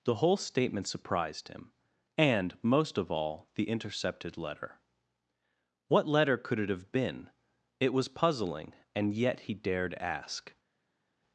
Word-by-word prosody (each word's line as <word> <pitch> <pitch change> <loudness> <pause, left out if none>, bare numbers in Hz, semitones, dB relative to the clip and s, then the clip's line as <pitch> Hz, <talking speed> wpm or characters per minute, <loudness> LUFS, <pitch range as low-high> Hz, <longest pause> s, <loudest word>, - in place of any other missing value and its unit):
The 120 - +2
whole 170 - +5
statement 125 - -1
surprised - - -3
him, - - -16 0.5
and, 115 - +4
most 155 +6 +3
of - - -1
all, 75 0 -3
the 105 - -1
intercepted 110 -2 -4
letter. - - -8 1.1
What - - +5
letter 150 -4 +5
could 120 0 -3
it 100 -1 -1
have 95 0 -4
been? 125 - -2 0.5
It 130 - +3
was 130 -1 +2
puzzling, 135 - 0 0.2
and 105 0 +1
yet 120 +4 +1
he 110 - -5
dared 90 -2 -2
ask. - - -5
115 Hz, 135 wpm, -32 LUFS, 100-135 Hz, 1.1 s, whole